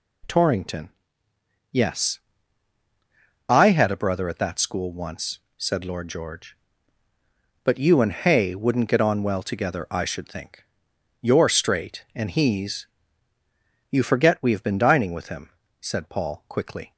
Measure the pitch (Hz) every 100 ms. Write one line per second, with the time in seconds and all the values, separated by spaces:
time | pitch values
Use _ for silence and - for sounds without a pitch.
0 | _ _ - 170 170 107 90 82 - _
1 | _ _ _ _ _ _ _ 131 101 -
2 | - - _ _ _ _ _ _ _ _
3 | _ _ _ _ - 127 202 165 101 104
4 | 98 92 90 - 90 - - 95 90 87
5 | 85 80 - - _ _ - 95 90 90
6 | 85 87 82 82 - _ _ _ _ _
7 | _ _ _ _ _ _ - 123 147 160
8 | 110 - 175 143 95 92 113 120 113 117
9 | 107 104 101 95 - 101 95 87 - 90
10 | 85 - 78 80 69 - _ _ _ _
11 | _ _ 117 139 156 - - 90 98 -
12 | _ - 107 156 143 98 101 - - _
13 | _ _ _ _ _ _ _ _ _ 139
14 | 120 127 160 - 127 104 107 98 120 156
15 | 95 85 - 76 73 _ _ _ - 95
16 | 78 101 80 73 _ - - - -